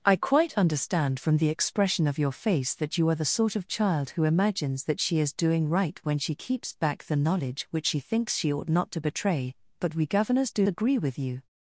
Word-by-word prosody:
I 200 -1 +7
quite 285 - +2
understand 155 -5 +1
from 155 +2 +2
the 155 0 +2
expression 180 +1 +1
of 145 - -2
your 145 -2 +1
face 140 - 0
that 155 +1 -4
you 165 -1 +3
are 165 - +1
the 155 - -2
sort 220 +8 +2
of 195 -4 -4
child 170 -11 0
who 160 - -1
imagines 155 -5 +1
that 155 - -1
she 165 - +2
is 150 -2 +1
doing 165 -1 +1
right 180 -1 0
when 150 -1 -1
she 145 +2 -2
keeps 255 - -5
back 150 -3 -2
the 155 - -2
knowledge 145 -3 -1
which 160 -1 -4
she 150 - +2
thinks 225 - -1
she 155 -5 0
ought 145 0 -4
not 175 +2 +1
to 165 - -4
betray; 150 -4 -2 0.3
but 175 -3 -2
we 160 -1 0
governors 250 - +1
do 200 -2 +2
agree 220 +8 +1
with 140 - -3
you. 130 -2 -5
160 Hz, 225 wpm, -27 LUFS, 145-195 Hz, 0.3 s, I